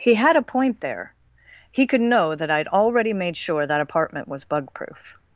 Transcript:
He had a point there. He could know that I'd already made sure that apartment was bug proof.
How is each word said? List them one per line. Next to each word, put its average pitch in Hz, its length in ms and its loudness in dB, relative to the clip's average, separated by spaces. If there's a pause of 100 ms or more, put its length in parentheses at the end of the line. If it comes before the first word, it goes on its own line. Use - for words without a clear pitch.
He 240 140 6
had 277 200 4
a 294 60 4
point 254 400 -2
there. 117 320 -10 (580)
He 269 140 2
could 240 160 2
know 226 320 2
that 156 160 -4
I'd 151 200 0
already 220 440 2
made 180 240 -4
sure 147 300 -2
that 147 140 0
apartment 151 460 -4
was 139 180 -10
bug 147 280 -6
proof. - 400 -14 (220)